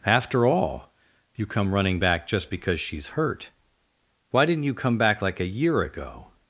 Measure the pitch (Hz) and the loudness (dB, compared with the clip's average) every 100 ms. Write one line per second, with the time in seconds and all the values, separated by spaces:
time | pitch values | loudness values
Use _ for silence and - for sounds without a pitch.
0 | - 120 - 131 120 170 90 64 - _ | 4 2 2 2 2 2 -2 -6 -14 _
1 | _ _ _ - 104 117 98 98 95 90 | _ _ _ -10 -4 -2 0 2 2 2
2 | 92 85 - 101 - 92 - 85 - 78 | 2 2 0 -4 -2 -4 -2 -2 -4 -8
3 | 71 - 156 - - _ _ _ _ _ | -8 -4 -2 -4 -14 _ _ _ _ _
4 | _ _ _ 123 151 165 143 127 131 113 | _ _ _ 2 2 2 -2 0 0 4
5 | 110 104 95 - 90 107 165 135 78 - | 2 2 -2 -2 -6 -2 0 0 -2 -6
6 | 67 - - _ | -12 -14 -20 _